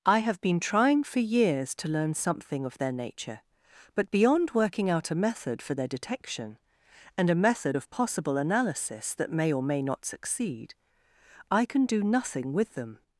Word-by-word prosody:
"I 215 - +7
have 220 -4 -1
been 180 -4 +2
trying 260 +11 +4
for 260 - -2
years 215 - +2
to - - -6
learn 155 0 -1
something 150 -5 -2
of 130 - -8
their 135 -1 -2
nature, 125 -2 -8 0.5
but 205 -1 0
beyond 280 +11 +5
working 215 -4 +1
out 165 -1 0
a - - -1
method 180 - -2
for 145 - -5
their 130 -2 -3
detection 125 - -7 0.6
and 185 -2 +3
a 175 - +5
method 180 - +2
of 140 - -4
possible 225 - -1
analysis 150 - 0
that - - -4
may 160 -1 +2
or 130 -2 -1
may 140 +1 0
not 135 -1 -4
succeed 185 - -4 0.8
I 205 +4 +5
can 265 +2 +2
do 220 -4 +1
nothing 205 - 0
with 215 +7 0
them. 115 -5 -9
175 Hz, 175 wpm, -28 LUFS, 135-225 Hz, 0.8 s, I